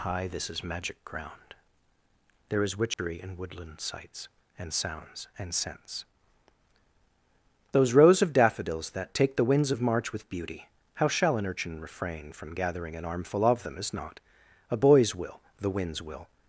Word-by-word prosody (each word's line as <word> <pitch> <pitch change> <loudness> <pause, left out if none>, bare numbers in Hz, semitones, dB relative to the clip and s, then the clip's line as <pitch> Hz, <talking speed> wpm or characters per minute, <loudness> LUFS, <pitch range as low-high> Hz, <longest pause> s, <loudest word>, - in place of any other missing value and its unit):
Hi, 90 -1 -3
this 90 - -6
is 80 - -6
magic 85 -1 -7
ground; - - -12 1.0
there 105 -1 +1
is 95 -1 -2
witchery 90 -7 -3
in 95 -1 -12
woodland 90 -3 -13
sights - - -9 0.3
and - - -11
sounds - - -5
and 90 -4 -9
scents. - - -4 1.7
Those 135 -3 +5
rows 165 +8 +10
of 185 -6 +3
daffodils 110 - +2
that" 95 -1 -8
take 135 0 +2
the 125 - +3
winds 140 +2 +3
of 120 - -2
March 115 -1 0
with 110 0 -10
beauty" 85 -3 -9 0.3
how - - +1
shall - - +3
an 105 -3 -3
urchin 85 -3 -6
refrain 80 -1 -9
from 80 0 -14
gathering 85 -2 -5
an 80 - -10
armful 90 +5 -4
of 120 +1 +4
them - - -10
is - - -5
not" - - -10 0.5
a 120 - -1
boy's 135 -6 +7
will 90 -1 -11 0.2
the 100 0 -2
wind's 90 -6 -5
will - - -14
95 Hz, 165 wpm, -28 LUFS, 85-115 Hz, 1.7 s, rows